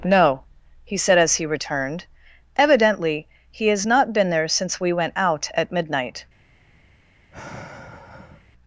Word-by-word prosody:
"No," 180 -8 +4 0.4
he 200 - -7
said 185 0 +4
as 165 -3 +5
he 165 - -3
returned; 150 +1 -5 0.5
"evidently 215 - +3 0.2
he 220 - -3
has 210 -1 +1
not 235 0 +2
been 200 -4 +2
there 160 -1 0
since 180 +3 -1
we 175 -1 -1
went 170 -2 -2
out 175 -6 -1
at 165 +1 -2
midnight." 150 -7 -4
175 Hz, 125 wpm, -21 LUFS, 155-200 Hz, 0.5 s, as